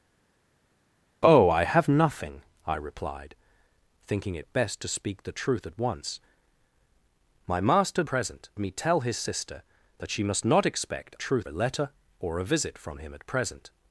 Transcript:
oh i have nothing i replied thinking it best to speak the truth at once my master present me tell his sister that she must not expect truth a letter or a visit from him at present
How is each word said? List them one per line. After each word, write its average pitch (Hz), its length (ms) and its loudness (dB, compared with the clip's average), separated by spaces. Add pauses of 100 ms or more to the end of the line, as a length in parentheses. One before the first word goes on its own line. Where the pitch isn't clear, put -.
(1300)
oh 127 220 10
i 85 160 4
have 160 240 4
nothing 123 540 2 (240)
i 78 100 -2
replied 71 580 -8 (720)
thinking 98 300 -4
it 76 160 -12
best 123 300 -2
to - 60 -8
speak - 360 -6
the 95 80 -10
truth - 340 -2
at 80 120 -12
once 107 420 -6 (1300)
my 92 140 0
master 180 440 2
present 117 520 -6
me 101 140 -4
tell 165 300 0
his 120 180 -4
sister - 420 -8 (380)
that - 100 -10
she - 140 -4
must 98 220 0
not 160 200 4
expect - 500 -6
truth 117 340 -2
a 69 80 -12
letter 127 380 -2 (280)
or 85 200 -4
a 92 40 -4
visit 139 340 -4
from 73 200 -12
him 71 160 -14
at 73 140 -18
present 110 440 -6 (200)